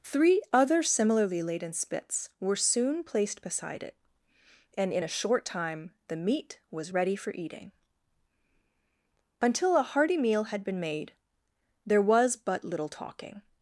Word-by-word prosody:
Three 335 +7 +4
other 275 +7 +5
similarly 220 - +3
laden 170 0 -6
spits 165 - -4
were 195 +1 -1
soon 250 +10 +2
placed 210 -10 -3
beside - - -6
it, - - -13 0.8
and 195 -1 -1
in 180 - -1
a 160 - -4
short 235 +8 0
time 165 0 -6 0.2
the 160 - -6
meat 235 - -3
was 160 +2 -9
ready 185 +1 0
for 210 +1 -7
eating. 175 +4 -12 1.7
Until 325 +10 +3
a 305 - +6
hearty 305 +6 +1
meal 220 -5 +2
had 205 -2 -7
been 190 -2 -5
made 150 -2 -6 0.7
there 210 -1 +5
was 235 +4 +5
but 195 -5 -5
little 150 -3 -5
talking. 205 +6 -14
205 Hz, 145 wpm, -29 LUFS, 180-250 Hz, 1.7 s, a